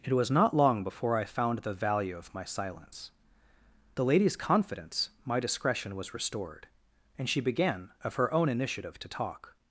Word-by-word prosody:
It 130 Hz, -, -1 dB
was 125 Hz, 0 st, +3 dB
not 165 Hz, +6 st, +6 dB
long 135 Hz, -9 st, +6 dB
before 115 Hz, +5 st, -1 dB
I 110 Hz, -2 st, 0 dB
found 120 Hz, +2 st, -1 dB
the 105 Hz, -1 st, -5 dB
value 100 Hz, -2 st, -1 dB
of 85 Hz, -, -16 dB
my -, -, -7 dB
silence. 85 Hz, -6 st, -8 dB, 0.8 s
The 130 Hz, -, +1 dB
lady's 185 Hz, +9 st, +5 dB
confidence 200 Hz, -, 0 dB
my -, -, 0 dB
discretion 100 Hz, -, -1 dB
was 95 Hz, -1 st, -8 dB
restored, -, -, -5 dB, 0.5 s
and 130 Hz, -3 st, -3 dB
she 140 Hz, -, +2 dB
began, 130 Hz, -, 0 dB
of -, -, -5 dB
her 125 Hz, +3 st, +2 dB
own 165 Hz, -1 st, +4 dB
initiative, 130 Hz, 0 st, -3 dB
to -, -, -11 dB
talk. -, -, -7 dB
120 Hz, 175 wpm, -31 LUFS, 100-135 Hz, 0.8 s, not